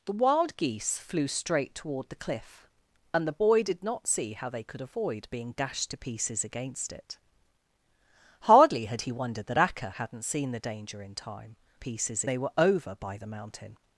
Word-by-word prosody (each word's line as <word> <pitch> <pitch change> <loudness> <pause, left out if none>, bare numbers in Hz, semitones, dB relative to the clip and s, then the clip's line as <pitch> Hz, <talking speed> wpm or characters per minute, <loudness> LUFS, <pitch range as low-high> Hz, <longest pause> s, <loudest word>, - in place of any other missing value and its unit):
The 200 - -3
wild 280 +9 +3
geese 110 -3 -1
flew 155 -6 -2
straight 145 0 -1
toward 140 -4 -7
the - - -12
cliff, - - -9 0.5
and 165 -1 +2
the 155 +7 -2
boy 220 +1 +6
did 190 -3 -4
not 225 +3 -5
see 105 - +2
how 125 +4 -7
they 120 -2 -8
could 130 +4 -13
avoid 130 - -5
being 120 -1 -8
dashed 135 0 -3
to - - -7
pieces 115 -3 -2
against 125 +4 -6
it. - - -13 1.3
Hardly 110 - +10
had 115 0 -5
he 130 - -5
wondered 115 -4 -6
that - - -4
Akka - - +3
hadn't 115 +1 -9
seen 140 -1 -2
the 115 - -7
danger 105 -3 -9
in 100 0 -17
time, 110 +1 -12 0.2
pieces 115 -3 -2
they 130 -2 -1
were 140 +2 -4
over 165 - +4
by 100 -1 -9
the 105 - -14
mountain. 110 +1 -13
125 Hz, 185 wpm, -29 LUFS, 110-155 Hz, 1.3 s, Hardly